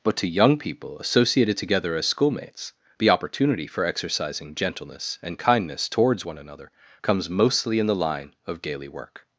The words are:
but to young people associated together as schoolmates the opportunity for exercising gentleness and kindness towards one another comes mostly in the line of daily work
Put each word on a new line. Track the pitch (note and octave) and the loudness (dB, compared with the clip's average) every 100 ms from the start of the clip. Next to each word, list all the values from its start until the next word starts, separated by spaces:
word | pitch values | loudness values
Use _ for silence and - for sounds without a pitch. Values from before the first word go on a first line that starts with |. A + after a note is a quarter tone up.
but | A2 - | 0 0
to | F#2 | -2
young | E2+ A#2+ D3 | 4 6 6
people | F2+ C2+ C2 - | -2 -10 -12 -10
associated | - B2 B2 C#3 G#2+ G2+ | 0 2 4 4 2 0
together | - F#2+ E2+ | 0 0 0
as | D#2+ D#2 | -2 -4
schoolmates | - D3 F#2+ - - - _ _ _ | 0 0 0 -10 -14 -16 _ _ _
the | A2 | 4
opportunity | F2+ F2 - C#3 G2+ D2+ | 4 0 0 2 2 -4
for | - | -2
exercising | F2 - E2+ - D#2 D2 D2+ | -2 -2 -6 -4 -4 -6 -10
gentleness | D2+ F#2+ - C#2+ C#2 - - | -4 -4 -4 -14 -12 -10 -8
and | E2+ E2+ | -10 0
kindness | - A#2+ E2+ C2+ - | 4 4 2 -6 -2
towards | - B2 A2 | 2 4 2
one | F2 D2+ | -4 -10
another | C#2+ D2 D2 _ _ _ | -14 -16 -18 _ _ _
comes | - G2 E2 | 0 0 0
mostly | F#2 A#2+ - A#2 A2 | 2 4 2 0 0
in | G#2+ | 2
the | |
line | G2 D#2+ C#2+ C#2+ _ - | 0 0 -2 -8 _ -12
of | E2 | -8
daily | D#2 C#2+ C#2 | -8 -8 -8
work | C#2 A#1 - _ | -12 -14 -18 _